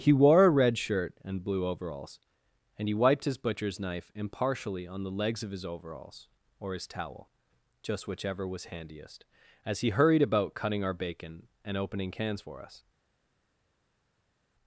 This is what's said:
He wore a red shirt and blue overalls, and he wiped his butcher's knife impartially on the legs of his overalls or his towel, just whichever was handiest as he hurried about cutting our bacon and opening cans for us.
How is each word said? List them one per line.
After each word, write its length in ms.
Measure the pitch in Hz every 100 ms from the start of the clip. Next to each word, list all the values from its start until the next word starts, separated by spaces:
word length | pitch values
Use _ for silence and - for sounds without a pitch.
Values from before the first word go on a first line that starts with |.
He 120 | 147
wore 320 | 139 143 170
a 40 | 190
red 300 | 139 123 117
shirt 340 | - 101 87 -
and 200 | 98 95
blue 240 | 95 95 90
overalls, 520 | 87 87 71 69 - _ _ _ _ _
and 120 | - 107
he 60 |
wiped 320 | 107 123 143
his 120 | 147 127
butcher's 420 | 117 104 104 95
knife 320 | 95 87 -
impartially 720 | 107 107 - 131 131 110 92 87
on 160 | 95
the 80 | 95
legs 320 | 98 107 113
of 80 | 104
his 120 | 98
overalls 640 | 90 85 82 73 - - - _ _ _
or 140 | 98
his 140 | 92 -
towel, 420 | 95 78 65 - _ _ _ _ _
just 240 | - 104 -
whichever 400 | 92 98 92 95
was 180 | 92
handiest 600 | - 85 80 76 - - _ _ _ _
as 180 | 107 104
he 100 | 120
hurried 320 | 101 156 160
about 320 | 131 107 92
cutting 280 | - 107 104
our 120 | 95
bacon 480 | 87 87 85 82 82 - _
and 140 | 107 98
opening 320 | 98 104 92
cans 320 | - 110 104
for 240 | - 67
us. 220 | - - _ _ _ _ _ _ _ _ _ _ _ _ _ _ _ _ _ _